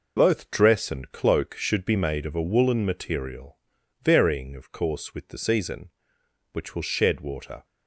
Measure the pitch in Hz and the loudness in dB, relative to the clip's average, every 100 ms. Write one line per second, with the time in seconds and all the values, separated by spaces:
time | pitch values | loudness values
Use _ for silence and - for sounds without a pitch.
0 | _ - 170 160 - - 110 110 - 69 | _ 2 2 2 -6 4 4 4 -2 -8
1 | 65 - 120 80 71 - - 104 92 104 | -10 -2 2 2 0 -6 -2 -2 0 0
2 | 82 76 78 82 85 110 127 120 101 90 | 0 -2 -4 -4 0 2 2 0 -2 -4
3 | - 76 65 64 65 _ _ _ _ _ | -4 -6 -6 -12 -16 _ _ _ _ _
4 | - 160 90 71 65 67 - - 85 73 | 4 4 4 0 -6 -14 -16 -4 -2 -2
5 | - - _ - - 113 82 62 - _ | -8 -12 _ -6 0 0 0 -10 -12 _
6 | _ _ _ _ _ 82 - 85 - - | _ _ _ _ _ -10 -6 -8 -6 0
7 | 101 80 71 67 - 55 _ _ | 0 0 -6 -10 -10 -16 _ _